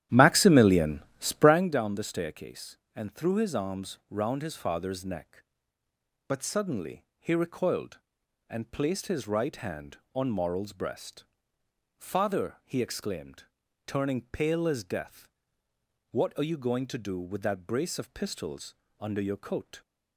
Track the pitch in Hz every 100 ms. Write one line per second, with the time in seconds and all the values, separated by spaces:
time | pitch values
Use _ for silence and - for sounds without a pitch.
0 | _ 120 151 - 202 143 104 90 78 73
1 | - _ - - 151 160 185 143 107 104
2 | 104 - 80 - 64 64 - - _ -
3 | 104 - 165 196 220 127 95 95 95 -
4 | _ 101 107 139 156 - 98 85 92 92
5 | 92 85 - - _ _ _ _ _ _
6 | _ _ _ 135 - 202 196 117 76 62
7 | _ _ - 170 170 - 180 104 62 -
8 | _ _ _ _ _ 113 113 - 147 190
9 | - 165 104 107 139 - 107 76 73 -
10 | _ 131 131 98 87 90 101 92 82 -
11 | - - _ _ _ _ _ _ _ _
12 | - 180 208 190 90 - _ 131 110 -
13 | 107 87 69 65 - _ _ _ - 139
14 | 139 127 - - 156 165 165 131 95 101
15 | 73 - - _ _ _ _ _ _ _
16 | _ 117 180 - 151 165 123 123 131 131
17 | 101 90 90 98 107 95 87 117 175 -
18 | 117 - 196 - 85 69 - _ _ _
19 | 107 104 98 101 - 170 - - _ _
20 | _